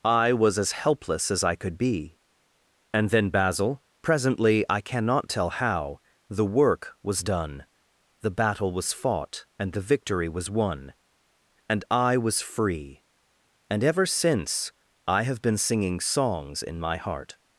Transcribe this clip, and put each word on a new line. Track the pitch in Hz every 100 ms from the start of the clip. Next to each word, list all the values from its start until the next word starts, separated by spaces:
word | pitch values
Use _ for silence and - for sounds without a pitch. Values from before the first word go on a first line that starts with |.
I | 117 117 117
was | 123 110 98
as | 98
helpless | - 151 147 - 80 -
as | 95
I | 87
could | 87 - 85
be. | 127 95 78 _ _ _ _ _ _ _ _
And | 110 107
then | 113 101
Basil, | 98 92 92 104 139 _ _
presently, | - 156 127 123 110 110 -
I | 104
cannot | - 123 110 135 -
tell | 113 87
how, | - 123 90 71 73 _ _ _
the | 101
work | 101 113 139 87 - -
was | 101 92
done. | 92 90 78 69 - _ _ _ _ _
The | 107
battle | 92 110 101 98
was | 90 -
fought | - 131 92 69 - - -
and | 98
the | 101
victory | 98 139 - 92 85
was | 82 87
won, | 107 104 73 67 - _ _ _ _ _ _ -
and | 107 -
I | 120 123 127
was | 113 -
free. | - - 107 82 69 67 _ _ _ _ _ _ _
And | 104
ever | 139 165
since | 185 - 170 123 76 - - _ _ _ -
I | 95
have | 120 120
been | 120 107
singing | - 113 95 87
songs | - - 131 85 71 73
in | - 82
my | 82 82
heart." | - 73 65 - _